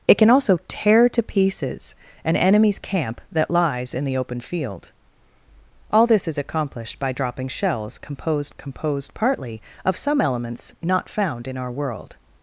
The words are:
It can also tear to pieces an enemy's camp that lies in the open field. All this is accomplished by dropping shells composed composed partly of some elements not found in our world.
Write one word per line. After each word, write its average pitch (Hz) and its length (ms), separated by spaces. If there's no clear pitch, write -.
It 202 100
can 220 120
also 240 380
tear 226 420
to 226 140
pieces 190 720
an 165 120
enemy's 208 440
camp 127 420
that 160 200
lies 139 420
in 143 120
the 135 120
open 123 240
field. 120 500
All 226 160
this 220 200
is 156 100
accomplished 143 640
by 135 120
dropping 127 380
shells 113 480
composed 147 580
composed 139 600
partly 131 480
of 180 120
some 285 240
elements 120 520
not 180 260
found 131 380
in 131 100
our 127 140
world. 123 460